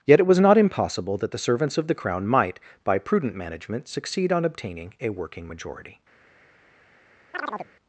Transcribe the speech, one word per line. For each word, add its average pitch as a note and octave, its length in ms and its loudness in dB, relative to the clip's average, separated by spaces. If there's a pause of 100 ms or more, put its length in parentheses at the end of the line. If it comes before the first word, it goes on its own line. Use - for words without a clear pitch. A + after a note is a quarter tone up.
Yet D3 140 10
it F#3 80 4
was F#3 120 6
not G3+ 180 8
impossible G2+ 600 0
that G2+ 140 -4
the - 60 -8
servants B2 400 -2
of D#3 100 -2
the D#3+ 80 0
Crown F#2+ 320 -4
might, A2 320 0 (240)
by G2 140 2
prudent C3 380 -2
management, F#2 520 -10
succeed - 440 -4
on E3+ 140 -2
obtaining F2+ 540 -8
a A2+ 100 -4
working E2+ 400 -10
majority. - 520 -14 (1900)